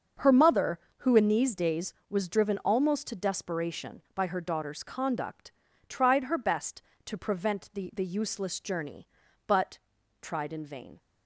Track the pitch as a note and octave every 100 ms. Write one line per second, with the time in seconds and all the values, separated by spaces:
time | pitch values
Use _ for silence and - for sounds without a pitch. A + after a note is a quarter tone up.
0 | _ - C#4 B3+ D#4+ A3 E3 E3+ _ _
1 | C4 A#3 G#3 G#3+ C4 F#3 E3+ D#3+ F#3+ _
2 | _ G3+ F3+ A3 G#3 G3 - A#3 D4+ D4
3 | - F#3+ G3 F#3+ - E3 E3+ - A#2+ F3
4 | _ - F#3 F3+ E3+ D#3+ C#3+ D3 - -
5 | C4+ A3 A2+ - - _ _ _ _ -
6 | B3+ C4+ C4 D#4 G#3+ D#3+ - - _ _
7 | - G#3 - F#3 G#3 G3+ - G#3 F#3 -
8 | F#3 F#3+ G#3+ - F#3+ - - F3+ D3 F2+
9 | - _ _ _ - G3 - - _ _
10 | _ _ - D#3+ D3 D#3 D3 C#3 - -
11 | _ _